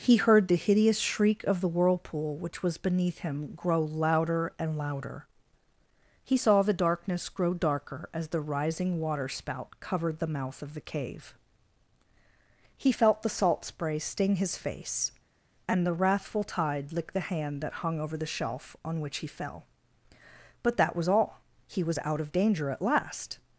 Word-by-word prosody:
He 245 - +9
heard 215 -2 +7
the 175 - +5
hideous 215 +4 +5
shriek 215 -1 +3
of 195 -2 +1
the 185 - +2
whirlpool 175 -4 +1
which 165 +4 -8
was 175 -2 0
beneath 180 -2 0
him 150 -3 -5
grow 165 -1 +1
louder 160 +1 +1
and 160 -1 -2
louder. 145 -2 -6 1.0
He 265 - +3
saw 215 -6 +6
the 205 0 +3
darkness 175 +1 -1
grow 180 -2 0
darker 145 -2 -2
as 165 -1 -5
the 160 -1 -2
rising 160 +4 -1
water 150 -4 -2
spout - - -7
covered 165 -3 -2
the 165 - -1
mouth 135 -4 -5
of 145 +1 -10
the 150 - -9
cave. - - -7 1.4
He 265 -2 +3
felt 220 -3 +4
the 225 - +1
salt 185 -5 +1
spray 155 -2 -4
sting 200 +5 +1
his 190 -1 0
face, - - -2 0.6
and 180 -1 +2
the 175 -1 +1
wrathful 195 +3 +1
tide 145 -5 -2
lick 165 +1 -5
the 190 0 -3
hand 145 -4 -3
that 150 - -6
hung 165 -2 -2
over 155 +1 -4
the 155 0 -4
shelf 135 -2 -5
on 160 -1 -3
which 145 -1 -4
he 155 - -6
fell. - - -10 1.0
But 240 -1 +1
that - - +4
was 170 +1 0
all. 215 +3 +3 0.2
He 190 - -3
was 165 -2 -1
out 155 +1 -1
of 150 -1 -7
danger 180 -7 +2
at 135 - -5
last! - - 0
170 Hz, 175 wpm, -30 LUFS, 155-190 Hz, 1.4 s, He